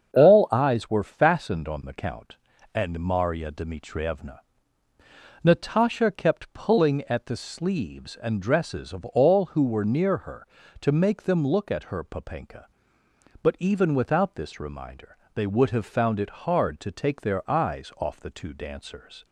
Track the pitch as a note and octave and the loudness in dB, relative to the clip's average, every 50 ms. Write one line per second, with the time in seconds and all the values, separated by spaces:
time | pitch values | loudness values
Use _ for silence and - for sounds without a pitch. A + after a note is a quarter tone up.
0 | _ _ - C3 C#3+ F3+ G#3 G#3+ F#3 - - A#2+ C#3 C#3+ B2 A2 - - A2 G#2 | _ _ 6 8 10 10 10 8 6 4 0 0 2 2 0 -2 -2 0 0 0
1 | F#2+ - _ _ D3+ D#3 F3+ D#3+ - - G2 D#2+ D2 D2 D2+ D2 C#2+ E2 D#2+ - | 0 -2 _ _ 4 4 4 2 -2 -6 -6 -4 -4 -6 -8 -8 -8 -12 -12 -8
2 | - D#2+ A#1+ A1 - _ - _ _ _ _ _ - _ _ A2+ G2+ E2+ E2+ E2 | -6 -6 -8 -8 -14 _ -20 _ _ _ _ _ -20 _ _ -4 -4 -4 -4 -4
3 | E2 F#2 F#2 F2+ F2+ F2 E2 E2 D#2 D#2 D2+ - E2 E2 E2 D2+ - - - E2 | -2 0 0 0 0 0 -2 -4 -8 -10 -8 -8 -8 -8 -8 -10 -12 -10 -8 -6
4 | D#2 D#2+ D#2+ D2+ - C#2+ - - _ _ _ _ _ _ _ _ _ _ _ _ | -4 -4 -6 -6 -10 -16 -16 -18 _ _ _ _ _ _ _ _ _ _ _ _
5 | _ _ - - - - - - - E3 E3+ - - - - G#3+ A#3 A#3 - - | _ _ -20 -20 -20 -20 -20 2 4 4 4 4 0 -4 0 0 2 2 2 0
6 | A#3 G#3+ - - - E3+ D#3 _ - _ _ - - - C#3+ D#3+ D#3+ D3 C#3 C#3+ | 0 0 0 2 2 2 2 _ -8 _ _ -8 0 2 4 4 4 4 2 0
7 | - - A#2+ A#2+ _ - A#2+ - - - - - E3 F#3 G3+ D#3+ G#2 D2 C#2 C2+ | -2 -2 -4 -4 _ -6 -8 -8 -8 -14 -10 -6 -4 -4 -2 -2 -4 -6 -8 -14
8 | C2+ - - - - A#2 A2 G2+ F2 A2 C#3 E3+ D#3+ - - D2+ C2+ C2+ F#2 F#2 | -16 -18 -16 -8 -4 -2 -2 -2 0 0 0 0 0 -4 -10 -10 -10 -10 -12 -12
9 | - - _ A#2+ C3+ E3 F#3 G3+ F#3 - - D#3 C#3+ B2 A2 G#2+ G#2 G#2 B2 D#3 | -12 -2 _ 4 6 6 6 4 2 0 0 0 0 2 0 0 0 0 0 0
10 | F#3 G3 F#3 C3 - D3+ C3 A2+ - _ _ - - - _ - - D3 C#3+ D#3 | 0 0 -2 -2 -6 -12 -16 -16 -18 _ _ -20 -20 -20 _ -2 -2 0 2 4
11 | F3+ G3+ G#3+ - - - F#3 E3+ D3 C3 D#3 G#3 - - G2 E2+ - - G2+ F2 | 2 2 0 -2 -2 -2 0 0 2 2 0 0 0 -2 -6 -6 -6 -8 -8 -8
12 | D#2 _ - F2+ - - G2 - - _ - - - _ _ _ _ _ _ _ | -8 _ -12 -12 -10 -10 -12 -12 -14 _ -20 -20 -20 _ _ _ _ _ _ _
13 | _ _ _ _ _ _ _ - - D#3 - _ E3+ F#3+ G#3 F#3 G3 E3 D3 C3 | _ _ _ _ _ _ _ 0 0 0 0 _ -2 -2 2 2 2 2 2 0
14 | A#2 - D3 E3+ G3 F#3 _ - D#2 - - - D2+ D2 C#2 C2+ C2 B1+ - - | 0 2 2 0 0 -2 _ -10 -12 -12 -10 -12 -10 -10 -10 -12 -14 -14 -16 -20
15 | - - - _ _ _ _ A2+ G#2+ G2+ G2 A#2 C3+ - - A#2 G2+ - - B2 | -20 -20 -20 _ _ _ _ -4 -4 0 2 2 2 2 2 -4 -4 -4 -2 0
16 | A#2 A2+ A2 G2+ G2+ - - - - - F3 E3 A#2 D#2 D2+ - - G#2 - - | 0 0 0 -2 -4 -6 -8 -10 -4 -2 0 0 0 -2 -4 -8 -12 -12 -10 -4
17 | - C#3+ D3 - - A2 G2 F#2+ - - C#3 E3 D3+ F#2+ C#2+ C#2 C2 - - - | -4 -4 -4 -2 -4 -2 -2 -2 -2 -2 -2 -2 -2 -2 -4 -8 -12 -18 -8 -6
18 | - D2+ - - - D#2+ - - - D#2+ C#2 C#2 E2 D2 C#2+ C#2+ - - - C#2+ | -6 -6 -6 -8 -14 -14 -14 -12 -12 -12 -10 -10 -10 -10 -10 -12 -14 -16 -18 -18
19 | - - - - _ _ | -20 -20 -20 -20 _ _